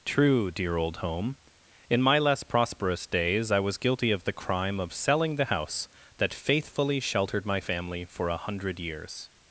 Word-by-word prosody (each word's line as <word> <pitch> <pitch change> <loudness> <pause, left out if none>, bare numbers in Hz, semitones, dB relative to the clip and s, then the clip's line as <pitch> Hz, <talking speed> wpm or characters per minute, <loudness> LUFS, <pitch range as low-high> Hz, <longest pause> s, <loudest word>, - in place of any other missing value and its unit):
True, 135 -9 +4
dear 85 -1 -2
old 80 0 -2
home; 90 +10 -4 0.5
in 120 +1 +4
my 135 +3 +7
less 145 -4 +3
prosperous 105 -7 0
days 100 +6 +1
I 100 - +5
was 100 -1 -1
guilty 125 -2 +2
of 100 -4 0
the - - -2
crime 95 +1 -2
of 90 -2 -5
selling 155 +2 +2
the 140 -1 +2
house 75 - -2 0.3
that - - +1
faithfully 145 -1 +1
sheltered 100 -4 -1
my 100 -2 0
family 90 -1 -4
for 85 0 -4
a 85 - -1
hundred 95 -2 -6
years. 80 -3 -8
100 Hz, 175 wpm, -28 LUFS, 90-130 Hz, 0.5 s, my